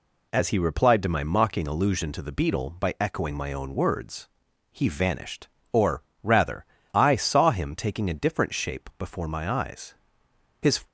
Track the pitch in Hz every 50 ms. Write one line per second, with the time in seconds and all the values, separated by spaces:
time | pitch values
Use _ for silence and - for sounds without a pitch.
0 | _ _ _ _ _ _ - - - - 110 95 85 82 76 - 127 123 117 104
1 | 90 90 82 73 71 76 85 107 110 107 - - 80 73 78 80 95 101 95 85
2 | 87 76 69 - 71 71 69 - 165 170 - 69 65 71 82 90 101 92 - _
3 | 104 104 - - 90 76 73 - 71 143 139 139 135 135 135 139 170 175 - -
4 | 113 107 - - - _ _ _ _ _ _ _ _ _ _ - 147 101 73 -
5 | 92 92 76 - - - - - - _ _ _ _ _ - 117 104 87 71 71
6 | _ _ _ _ - 104 113 104 87 69 53 50 - _ _ _ _ _ - 101
7 | 123 147 139 - - - - 143 156 165 117 95 78 71 87 - - 107 98 -
8 | 107 92 80 73 - 156 - - 120 - - - - - 67 65 _ - _ _
9 | 92 - - 90 85 78 80 78 80 92 120 135 - - - - - - - _
10 | _ _ _ _ _ _ _ _ _ _ _ _ - 151 135 - - _